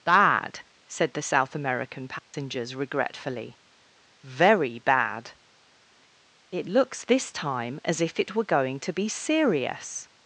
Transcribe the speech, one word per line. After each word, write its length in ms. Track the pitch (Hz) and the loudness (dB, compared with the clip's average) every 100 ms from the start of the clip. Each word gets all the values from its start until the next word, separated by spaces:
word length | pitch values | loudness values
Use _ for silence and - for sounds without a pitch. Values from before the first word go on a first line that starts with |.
"Bad!" 580 | - 185 185 123 - - - _ _ | 6 6 6 4 -2 -12 -20 _ _
said 260 | - 160 | -2 -2
the 80 | 151 | -2
South 340 | - 143 131 | 0 0 0
American 520 | 151 139 123 127 - 131 | -4 -4 -4 -6 -10 -10
passengers 680 | - _ - 139 127 120 | -12 _ -10 -6 -6 -6
regretfully. 840 | 131 139 143 123 - 135 123 113 - _ _ _ _ _ _ | -6 -4 -2 -2 -4 -8 -8 -10 -16 _ _ _ _ _ _
"Very 560 | 135 131 180 214 131 117 | -16 4 6 6 2 0
bad! 540 | - 131 113 107 113 - _ _ _ _ _ _ _ _ _ _ _ | 4 4 2 -4 -12 -20 _ _ _ _ _ _ _ _ _ _ _
It 140 | 180 156 | -8 0
looks 380 | 220 254 - | 0 0 -4
this 280 | - 254 - | 0 2 2
time 480 | - 151 127 120 143 | -6 -4 -4 -4 -6
as 180 | - 160 | -4 0
if 180 | 165 - | 0 0
it 160 | - | -2
were 100 | 202 | -2
going 340 | 220 156 131 135 | 2 2 2 -2
to 120 | - | -4
be 160 | 175 214 | -2 -4
serious!" 1000 | - - 311 294 151 123 - - - - _ | -4 0 2 4 2 -2 -6 -12 -14 -16 _